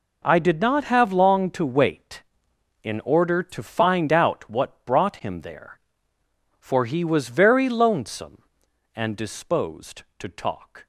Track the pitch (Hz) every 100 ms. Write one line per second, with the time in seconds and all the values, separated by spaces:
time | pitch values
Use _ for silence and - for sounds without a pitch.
0 | _ _ 135 170 170 160 226 285 - 247
1 | 233 185 190 190 185 - 151 127 117 -
2 | _ - _ _ _ _ _ _ 110 110
3 | - 160 175 175 175 - 113 - 175 185
4 | 147 160 135 - - 110 135 _ - 131
5 | 196 - 107 90 82 73 - - _ _
6 | _ _ _ _ _ _ - 127 117 165
7 | 170 160 123 123 208 262 262 233 233 185
8 | 107 - 76 - _ _ _ _ _ -
9 | 110 101 107 - - 165 85 76 - -
10 | _ _ 92 - 104 78 - -